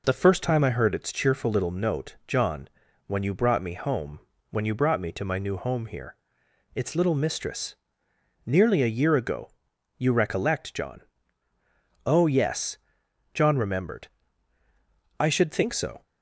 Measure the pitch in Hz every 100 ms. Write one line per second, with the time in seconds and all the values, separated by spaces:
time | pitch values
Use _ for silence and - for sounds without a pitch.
0 | - 127 185 180 - 156 139 120 110 85
1 | - - 135 131 117 104 90 90 110 78
2 | - - - 127 101 73 71 _ _ _
3 | - 98 98 95 120 113 90 87 147 113
4 | 73 73 _ _ _ 107 107 107 147 110
5 | 87 - 98 95 98 95 123 127 113 73
6 | 64 - _ _ _ _ _ - - 160
7 | 175 147 151 - - - - - _ _
8 | _ _ _ _ - 147 226 185 117 110
9 | 156 147 113 64 - _ _ _ _ _
10 | 127 117 107 95 123 156 - - 69 55
11 | _ _ _ _ _ _ _ _ _ _
12 | - 165 165 131 95 - - - _ _
13 | _ _ _ - 151 139 101 95 87 57
14 | - _ _ _ _ _ _ _ _ _
15 | _ _ 156 - 165 - 233 - 67 60
16 | _ _